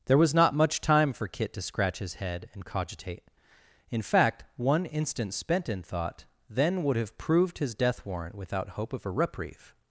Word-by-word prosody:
There 135 - +6
was 160 -1 +6
not 165 -2 +7
much 155 +1 +3
time 150 -3 +5
for - - -5
Kit - - -5
to - - -7
scratch 95 -2 -1
his 90 -4 -6
head 90 -3 -6
and 95 -4 -12
cogitate. - - -6 0.7
In 115 - -1
fact, 100 - +3
one 145 +8 +2
instant 150 - -3
spent 170 - -1
in 95 -5 -4
thought 85 -1 -6 0.2
then 170 +7 +1
would 140 -4 +2
have 115 -3 -4
proved 175 +2 +2
his 130 -7 -2
death 125 +2 0
warrant 90 -2 -7
without 95 -4 -5
hope - - -7
of - - -6
a - - -2
reprieve. - - -4
125 Hz, 195 wpm, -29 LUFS, 95-155 Hz, 0.7 s, not